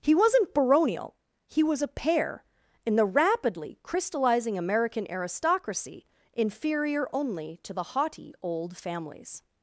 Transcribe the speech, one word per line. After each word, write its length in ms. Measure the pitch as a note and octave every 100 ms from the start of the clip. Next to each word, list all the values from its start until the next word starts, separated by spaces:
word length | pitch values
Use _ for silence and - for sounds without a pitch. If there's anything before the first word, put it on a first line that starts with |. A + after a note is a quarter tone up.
He 140 | -
wasn't 380 | D#4 A4 B4+ G4
baronial; 600 | D4 B3+ C#4+ D4+ E3+ - _ _ _ _
he 160 | -
was 180 | D#4 C#4+
a 60 | C#4+
pair 560 | - C#4+ E4 C#3 - _ _ _ _
in 100 | -
the 100 | A3
rapidly 720 | G#3 A3+ E4+ A#4 A#3 E3+ D3+ -
crystallizing 760 | - F4+ - D4 B3+ A#3+ A#3 F#3+
American 480 | F3 G#3+ A#3 A3+ G#3
aristocracy, 960 | F#3 F3+ - D#4+ F4+ - F#3 B2+ D#3+ _ _ _
inferior 760 | - A3 - D4+ D4+ D4 D4 C#4+
only 460 | C4+ C#4+ E3+ D#3 E3
to 100 | -
the 100 | F3+
haughty 500 | E3+ C4 D#4 - D#3+ -
Old 360 | F3 E3 F3 F3
Families. 680 | F3 E3+ D#3 - - - _ _